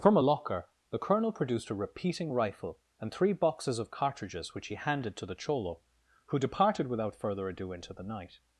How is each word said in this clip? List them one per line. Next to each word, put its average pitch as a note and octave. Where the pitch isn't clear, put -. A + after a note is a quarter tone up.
From G#3
a D3+
locker C3
the A#2+
Colonel A3
produced A#2+
a A2+
repeating D#3
rifle G#2
and A2
three G3
boxes D3+
of G#2+
cartridges, G2
which -
he G#2+
handed C#3
to -
the F#2
cholo, G2+
who D3
departed C3+
without A2
further G2
ado F#2
into F2
the F#2
night. G2+